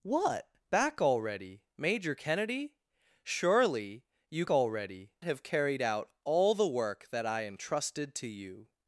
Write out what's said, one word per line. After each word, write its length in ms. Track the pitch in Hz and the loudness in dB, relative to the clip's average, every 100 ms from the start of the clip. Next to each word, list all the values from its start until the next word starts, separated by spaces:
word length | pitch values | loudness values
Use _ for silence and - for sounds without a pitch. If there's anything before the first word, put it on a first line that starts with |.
"What! 460 | 185 294 403 117 - _ _ | 0 0 2 -2 -8 _ _
Back 280 | 196 285 302 | 2 2 2
already, 640 | 156 123 110 101 92 98 _ - | 2 4 0 -6 -10 -16 _ -4
Major 380 | 156 220 170 | -2 0 -2
Kennedy? 640 | 139 151 170 220 254 294 _ _ _ _ _ | -4 -2 -2 -2 -4 -8 _ _ _ _ _
Surely 840 | - - 175 220 240 120 104 110 _ _ _ | -6 0 6 6 6 2 -6 -12 _ _ _
you 160 | 160 175 | -4 2
already 640 | 143 120 107 101 95 95 _ | 2 2 -2 -6 -10 -16 _
have 180 | 170 135 | -6 -6
carried 400 | - 160 143 139 | -2 0 0 0
out 280 | 117 107 - _ | 0 -2 -6 _
all 320 | 143 160 196 | -2 4 4
the 140 | 208 196 | 4 2
work 400 | 123 107 98 - | 2 -2 -4 -6
that 160 | 120 113 | -4 -2
I 180 | 110 | -2
entrusted 720 | 107 98 - 147 - - 143 - | -4 -10 -4 -2 -2 -6 -6 -6
to 120 | 123 | -8
you?" 400 | 101 98 92 110 _ | -8 -10 -12 -18 _